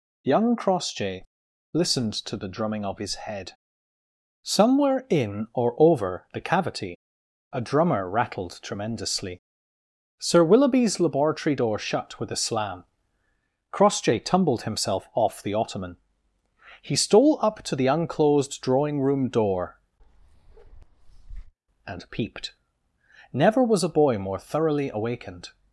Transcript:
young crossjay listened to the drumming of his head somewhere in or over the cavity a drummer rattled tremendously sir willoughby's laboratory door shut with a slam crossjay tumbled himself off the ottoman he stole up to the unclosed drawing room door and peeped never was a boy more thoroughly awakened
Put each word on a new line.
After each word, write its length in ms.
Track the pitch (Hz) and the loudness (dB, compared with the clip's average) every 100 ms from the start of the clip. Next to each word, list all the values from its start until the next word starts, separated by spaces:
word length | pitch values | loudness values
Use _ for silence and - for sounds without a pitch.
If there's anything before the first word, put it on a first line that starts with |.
| _ _ | _ _
young 320 | 123 151 233 | 0 2 2
crossjay 680 | 226 - 180 - - 101 92 - _ _ _ _ | 0 0 -2 -4 -6 -6 -8 -16 _ _ _ _
listened 400 | 151 175 139 110 | -2 0 0 -2
to 220 | - - | -6 -10
the 120 | 107 101 | -10 -10
drumming 360 | 92 110 107 | -6 -6 -4
of 140 | 101 92 | -6 -8
his 320 | 101 - - | -8 -8 -10
head 240 | 104 92 _ _ _ _ _ _ _ _ _ | -12 -12 _ _ _ _ _ _ _ _ _
somewhere 640 | - - 226 269 277 262 262 | -4 2 4 4 2 0 0
in 360 | 170 107 101 110 | 0 0 -4 -6
or 220 | - 120 - | -2 -2 4
over 480 | 156 156 95 90 _ | 4 4 -2 -6 _
the 80 | - | -12
cavity 560 | - 175 165 - 98 87 _ _ _ _ _ | -2 -2 -2 -8 -12 -14 _ _ _ _ _
a 80 | 127 | -10
drummer 480 | 110 143 175 117 92 | -2 0 2 0 -2
rattled 500 | 104 120 - 87 - | -2 -2 -4 -10 -12
tremendously 760 | - 101 107 110 95 - 98 90 _ _ _ _ _ _ _ _ | -12 -8 -8 -6 -6 -6 -8 -14 _ _ _ _ _ _ _ _
sir 260 | - 170 | 2 4
willoughby's 560 | 165 226 277 254 233 - | 6 6 6 4 2 2
laboratory 560 | 165 135 151 156 165 | 0 2 0 0 -2
door 260 | 135 120 104 | 0 0 -2
shut 420 | - 139 - - | -4 -6 -6 -10
with 100 | 110 | -8
a 60 | 101 | -4
slam 480 | - 113 104 90 - _ _ _ _ _ _ _ _ | -4 -4 -4 -8 -16 _ _ _ _ _ _ _ _
crossjay 480 | - 202 - - 113 | 4 4 4 0 0
tumbled 420 | - 180 175 117 | 2 2 2 0
himself 460 | - 101 - 95 - | -4 -4 -2 -2 -2
off 280 | - 107 - | 0 0 0
the 120 | 107 | -4
ottoman 420 | 104 110 107 90 87 _ _ _ _ _ _ - - | -2 -2 -6 -10 -14 _ _ _ _ _ _ -20 -20
he 140 | - | -4
stole 440 | 143 - 202 294 - | -4 6 6 6 4
up 200 | 214 214 | 0 -2
to 120 | - | -8
the 120 | 139 127 | 0 0
unclosed 720 | 151 165 - 151 147 135 - | 0 -2 2 4 4 0 -6
drawing 400 | - 131 147 147 | 0 0 0 0
room 280 | 135 139 127 | 0 0 0
door 520 | 120 107 92 87 - _ _ _ _ - - - - - - - _ - - - - - _ _ _ - | 0 0 0 -4 -10 _ _ _ _ -20 -20 -20 -20 -20 -20 -20 _ -20 -20 -12 -12 -12 _ _ _ -14
and 240 | 90 - | -14 -10
peeped 440 | - 110 - - _ _ _ _ _ _ - - | -6 -6 -8 -14 _ _ _ _ _ _ -20 -10
never 320 | 123 180 240 | 2 2 4
was 220 | 240 202 | 2 2
a 60 | 175 | 2
boy 260 | 156 147 107 | 4 4 2
more 220 | 95 95 | -4 -6
thoroughly 500 | - 147 160 147 139 | -4 -2 0 0 -2
awakened 640 | 107 113 120 - 90 - _ _ | -4 -4 -6 -10 -16 -18 _ _